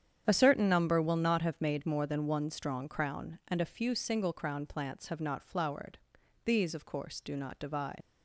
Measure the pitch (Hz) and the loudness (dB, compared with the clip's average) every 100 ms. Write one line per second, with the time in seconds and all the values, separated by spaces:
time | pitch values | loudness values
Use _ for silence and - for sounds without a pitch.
0 | _ _ - 202 262 277 202 175 165 165 | _ _ 2 8 8 8 4 4 4 2
1 | 160 165 165 165 165 - 151 147 160 147 | 4 2 2 2 0 0 0 0 0 0
2 | 147 147 151 151 147 - 147 127 139 - | 0 0 0 0 -2 -4 -4 -4 -6 -4
3 | 147 156 - 160 - 175 165 - 233 240 | -4 -4 -10 -12 -4 -2 -2 -2 -2 -2
4 | - 220 185 - 151 143 147 - 139 - | -2 -2 -2 -2 -6 -4 -6 -6 -6 -8
5 | - 160 156 139 - 190 156 - - - | -8 -4 -4 -4 -4 -4 -4 -4 -12 -16
6 | _ - _ _ - 233 175 156 - 143 | _ -20 _ _ 0 2 2 -4 -6 -8
7 | - - - 143 135 - 143 147 139 - | -6 -10 -8 -6 -6 -8 -6 -4 -6 -8
8 | - _ | -16 _